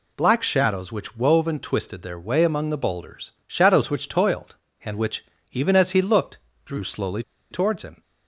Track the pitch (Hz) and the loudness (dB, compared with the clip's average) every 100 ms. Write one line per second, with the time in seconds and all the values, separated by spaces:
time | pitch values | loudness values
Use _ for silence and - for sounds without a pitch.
0 | _ - 165 226 - 135 131 95 92 110 | _ 0 2 2 2 0 0 -2 -6 -8
1 | - 110 131 165 160 156 - 120 - 92 | -10 -2 2 4 2 -6 -2 -2 -2 -10
2 | 92 87 92 139 170 151 151 147 117 87 | -10 -10 -2 0 2 0 -4 -2 -2 -4
3 | 80 - - _ _ - 190 185 - 143 | -10 -16 -18 _ _ 2 6 6 2 -4
4 | - - 202 120 - - _ _ 110 104 | -2 0 0 -2 -8 -20 _ _ -8 -2
5 | 110 - _ _ _ 123 151 190 185 185 | -2 -4 _ _ _ -4 2 4 4 2
6 | 190 214 - - _ _ - 139 95 - | 4 0 0 -16 _ _ -10 -6 -6 -4
7 | 98 101 - _ _ - 196 208 82 - | -4 -4 -8 _ _ -2 -2 -2 -8 -16
8 | _ _ | _ _